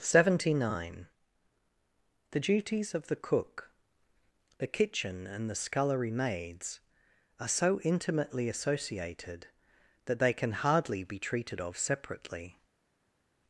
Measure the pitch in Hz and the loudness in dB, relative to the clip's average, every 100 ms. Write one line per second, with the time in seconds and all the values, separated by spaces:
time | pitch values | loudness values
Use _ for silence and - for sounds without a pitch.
0 | - - 180 180 165 147 117 90 85 87 | 8 6 8 4 4 2 2 0 -4 -10
1 | 90 _ _ _ _ _ _ _ _ _ | -16 _ _ _ _ _ _ _ _ _
2 | _ _ _ 151 139 208 - 220 208 165 | _ _ _ -4 2 0 2 -4 -2 -6
3 | - 151 - 131 - - - _ _ _ | -4 -6 2 2 2 -12 -16 _ _ _
4 | _ _ _ _ _ _ 123 - 208 - | _ _ _ _ _ _ -8 0 0 0
5 | 95 92 95 101 110 101 - 139 143 131 | -6 -8 -8 -6 -4 -4 -4 0 2 2
6 | 117 117 131 90 85 85 - - _ _ | 0 0 -2 -2 -6 -10 -12 -12 _ _
7 | _ _ _ - 120 - 175 196 160 175 | _ _ _ -10 -4 2 2 2 2 2
8 | - 156 - 127 120 - - 143 - 101 | 2 0 0 0 -2 0 0 0 -2 -6
9 | 85 85 - 85 - _ _ _ _ _ | -6 -8 -12 -12 -14 _ _ _ _ _
10 | - 117 127 - 123 104 143 165 151 101 | -4 4 4 4 0 2 4 4 2 -4
11 | 92 101 - 120 113 95 87 90 - 139 | -4 -8 -2 -2 -2 -6 -6 -6 -2 -4
12 | - - - 87 87 _ _ _ _ _ | -4 -12 -10 -12 -12 _ _ _ _ _
13 | _ _ _ _ | _ _ _ _